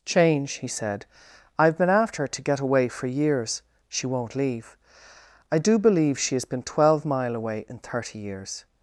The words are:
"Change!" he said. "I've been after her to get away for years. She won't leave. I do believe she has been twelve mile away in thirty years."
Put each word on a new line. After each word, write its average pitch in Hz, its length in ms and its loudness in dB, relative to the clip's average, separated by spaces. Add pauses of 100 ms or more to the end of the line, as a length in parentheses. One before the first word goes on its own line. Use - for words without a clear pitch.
"Change!" 156 480 2
he - 140 -10
said. 104 380 -6 (540)
"I've 160 180 6
been 180 120 2
after 214 320 2
her 139 80 -2
to - 140 -10
get 139 200 -2
away 131 280 2
for - 180 -8
years. 135 560 -2 (260)
She - 180 -6
won't 123 280 -4
leave. 131 420 -4 (760)
I 160 80 2
do 214 200 4
believe 165 400 4
she - 160 -2
has 127 100 -2
been 127 180 -8
twelve 151 420 2
mile 127 300 -2
away 110 340 -6
in 120 100 -14
thirty - 400 -8
years." 98 460 -12 (180)